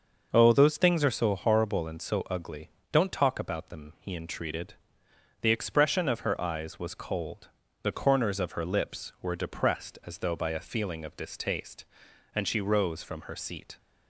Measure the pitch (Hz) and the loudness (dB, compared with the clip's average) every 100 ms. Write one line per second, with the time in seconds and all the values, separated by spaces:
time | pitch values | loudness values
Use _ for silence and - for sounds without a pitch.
0 | _ _ _ 117 117 117 151 - 180 175 | _ _ _ 6 8 8 6 6 2 4
1 | 143 - 110 98 117 110 107 101 80 82 | 0 2 0 2 2 2 2 0 -2 -6
2 | - 101 - 90 85 76 78 _ _ 151 | -2 -2 0 -4 -4 -10 -12 _ _ 0
3 | 190 - 135 - - 82 - 80 76 - | 0 2 0 0 -4 -6 -6 -14 -14 -12
4 | - 87 82 - 80 82 87 - _ _ | -8 -6 -6 -8 -6 -6 -8 -14 _ _
5 | _ _ _ _ 113 113 - - 147 - | _ _ _ _ 2 2 2 2 2 2
6 | 165 117 110 - 87 80 80 - 85 - | 0 0 0 0 -2 -4 -6 -6 -8 -8
7 | - 92 80 87 - _ _ _ 104 - | -4 -4 -4 -10 -18 _ _ _ -6 0
8 | 139 135 113 98 90 - 85 98 - - | 2 4 2 -2 -4 -2 0 0 -2 -8
9 | - _ 92 87 90 - 123 87 - - | -14 _ -6 -4 -6 0 0 0 -8 -14
10 | - - 90 82 82 80 - 113 101 80 | -14 -6 -4 -2 -2 -4 -4 -4 -4 -6
11 | 78 - 80 - - 85 - - - _ | -8 -10 -12 -6 -4 -4 -6 -20 -20 _
12 | - - _ - 101 110 98 104 92 82 | -20 -20 _ -4 -2 -2 2 2 2 -2
13 | - 80 - 95 - 85 - - _ _ | -8 -10 -10 -10 -10 -12 -14 -20 _ _